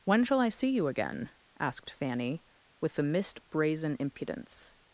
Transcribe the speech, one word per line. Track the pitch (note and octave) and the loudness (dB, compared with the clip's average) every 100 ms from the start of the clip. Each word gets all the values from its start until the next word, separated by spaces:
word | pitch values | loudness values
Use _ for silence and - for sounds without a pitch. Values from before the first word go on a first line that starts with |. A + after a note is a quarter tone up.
"When | - G#3+ | 6 4
shall | B3 C4+ | 6 4
I | A#3+ | 2
see | - C4 | 2 0
you | C4 D3 | 2 0
again?" | B2 D2+ C2+ - - _ - | 0 -2 -4 -8 -10 _ -4
asked | D3 - - | -4 -4 -14
Fanny, | - C#3 A#2+ B2 D#3+ - _ _ _ | -6 -4 -2 -2 -4 -10 _ _ _
with | D#3 | -2
the | - | 0
mist | D3 F3 G3 - _ | 0 0 -2 -8 _
brazen | D#3 D#3 D#3 D#3 C3+ | 0 2 2 -2 -2
impudence. | C#3+ - - - - - - - _ | -4 -4 -8 -8 -10 -18 -20 -20 _